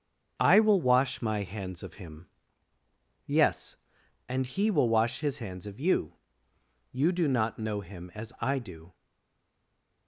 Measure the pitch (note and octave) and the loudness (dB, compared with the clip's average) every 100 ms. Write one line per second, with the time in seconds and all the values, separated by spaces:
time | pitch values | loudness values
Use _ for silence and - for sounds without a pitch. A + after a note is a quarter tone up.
0 | _ _ _ - B2+ F#3+ G#3+ G3 B2+ B2 | _ _ _ 0 4 6 6 4 6 4
1 | C3+ - A2+ G#2+ G2 G#2+ F#2+ F2+ F2+ - | 4 -2 -2 -2 -2 -4 -6 -6 -8 -8
2 | F2 D#2 E2 _ _ _ _ _ _ _ | -10 -10 -14 _ _ _ _ _ _ _
3 | _ _ - D3 B2 - - - _ _ | _ _ -2 2 2 0 -12 -14 _ _
4 | _ _ - C3 C3 - G#3+ E3+ A#2+ A2 | _ _ -4 -2 -2 0 2 2 4 2
5 | A#2 - D3 C3 G#2 F#2 G2+ G2+ E3 C#3+ | 2 -2 -4 -4 -6 -6 -8 -4 0 2
6 | D#2+ _ _ _ _ _ _ _ _ B2+ | 0 _ _ _ _ _ _ _ _ 0
7 | D#3 F3+ D#3 B2 A2 - A2 G#2 F2+ F#2 | 0 2 0 2 0 -2 -2 -2 -4 -10
8 | F2+ G#2 A2+ - A#2+ C#3 A2 D#2+ E2 _ | -8 -8 -8 -4 -2 -2 -4 -12 -14 _
9 | _ _ _ _ _ _ _ _ _ _ | _ _ _ _ _ _ _ _ _ _